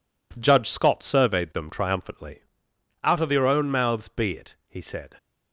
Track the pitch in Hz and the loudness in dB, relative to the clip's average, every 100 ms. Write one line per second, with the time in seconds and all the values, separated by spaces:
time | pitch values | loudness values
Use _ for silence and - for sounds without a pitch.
0 | _ _ _ 120 117 139 110 - 151 - | _ _ _ 0 4 4 4 2 2 2
1 | - 135 123 95 87 87 78 - 95 95 | 0 2 2 0 -2 -6 -8 -4 -2 -2
2 | - - 76 71 _ _ _ _ _ _ | -4 -14 -14 -16 _ _ _ _ _ _
3 | 139 165 156 143 131 147 147 135 123 113 | 0 0 2 2 2 2 0 0 0 -2
4 | - - 107 82 - - _ 95 - 82 | -6 -4 -4 -4 -14 -20 _ -12 -8 -10
5 | 71 - _ _ _ | -12 -20 _ _ _